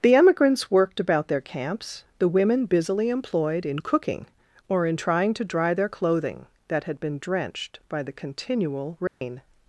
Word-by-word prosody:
The 240 +2 +9
emigrants 280 - +6
worked 190 0 +4
about 165 -6 +1
their 140 -3 -1
camps, 140 - -8
the 185 - +3
women 205 +8 +3
busily 195 +4 +1
employed 170 -10 -2
in 140 0 -3
cooking 305 - -2 0.4
or 180 -3 +2
in 165 0 0
trying 175 +6 +1
to 235 +2 -4
dry 170 -3 0
their 200 +3 0
clothing 165 -4 -2 0.2
that 155 -3 -1
had 155 -3 -7
been 150 -2 -4
drenched 180 +3 -5
by 150 -2 -4
the 140 0 -10
continual 150 - -4
rain. 130 -8 -6
175 Hz, 165 wpm, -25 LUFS, 155-205 Hz, 0.4 s, The